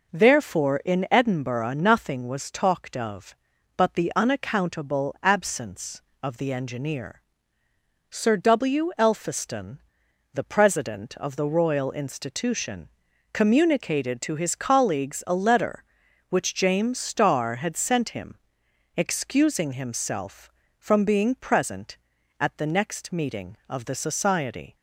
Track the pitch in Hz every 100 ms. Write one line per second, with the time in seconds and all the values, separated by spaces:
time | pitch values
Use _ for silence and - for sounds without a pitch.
0 | _ 165 226 294 - 170 139 139 - 180
1 | 190 233 240 170 131 120 113 139 196 226
2 | - 131 123 139 - - 196 175 - 131
3 | 113 101 - _ _ _ _ - 180 -
4 | 170 175 226 277 - 208 175 - 139 143
5 | 139 - 185 202 - - 110 92 - -
6 | _ _ 139 123 135 127 127 120 147 147
7 | 101 - _ _ _ _ _ _ _ _
8 | _ - 233 208 226 226 262 285 330 -
9 | 226 214 - - - 110 92 135 _ _
10 | _ _ _ 135 - - 208 - 113 107
11 | 110 - 143 131 147 165 165 143 135 147
12 | 139 - 139 - 247 226 - 92 76 _
13 | _ _ _ - 208 247 339 285 - 147
14 | 127 123 - 156 170 - - 269 240 147
15 | 135 - - 180 202 233 120 - _ _
16 | _ _ _ 185 - - 185 190 233 254
17 | - - 202 139 117 120 165 156 - 247
18 | 226 117 87 - _ _ _ _ _ -
19 | - - - 269 302 - 151 127 127 113
20 | - 107 95 - - _ _ _ - 214
21 | 202 202 220 262 - 214 - 95 101 -
22 | _ _ _ _ 151 - 151 170 214 -
23 | - 175 143 107 90 107 _ 131 117 131
24 | 156 - 202 185 131 92 71 _